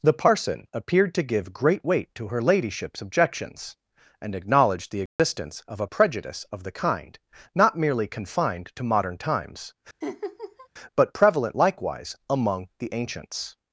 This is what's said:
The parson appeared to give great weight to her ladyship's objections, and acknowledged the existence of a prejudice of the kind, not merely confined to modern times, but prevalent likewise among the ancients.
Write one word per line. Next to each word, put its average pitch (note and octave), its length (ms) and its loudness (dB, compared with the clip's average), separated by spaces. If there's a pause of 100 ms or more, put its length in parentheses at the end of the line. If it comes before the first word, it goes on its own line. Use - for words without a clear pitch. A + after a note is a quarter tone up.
The D3+ 140 6
parson - 560 2
appeared F3+ 400 2
to C3+ 180 -2
give G2 220 0
great D#3 320 2
weight D#3+ 300 -2
to G#2+ 140 -8
her A#2+ 120 -2
ladyship's A#2 600 0
objections, - 760 -2 (420)
and G#2+ 140 -6
acknowledged G2 580 2
the G2+ 100 -2
existence - 680 -2
of G#2+ 120 -12
a G#2 60 0
prejudice G#2+ 680 0
of F#2 100 -12
the F#2 80 -8
kind, G#2 480 -4 (340)
not F#3+ 240 4
merely C3 300 0
confined G2 600 -4 (100)
to B2+ 60 -6
modern G2 340 2
times, - 560 -6 (1200)
but - 200 2
prevalent D#3+ 420 2
likewise F#2 600 -2 (100)
among G2+ 400 0 (120)
the A#2+ 120 -6
ancients. - 640 -8 (160)